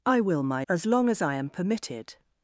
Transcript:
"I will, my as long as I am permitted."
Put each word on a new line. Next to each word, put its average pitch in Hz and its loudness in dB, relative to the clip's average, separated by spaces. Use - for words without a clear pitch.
"I 254 4
will, 170 2
my 135 -2
as 175 0
long 247 4
as 220 0
I 143 0
am 139 -4
permitted." 185 -6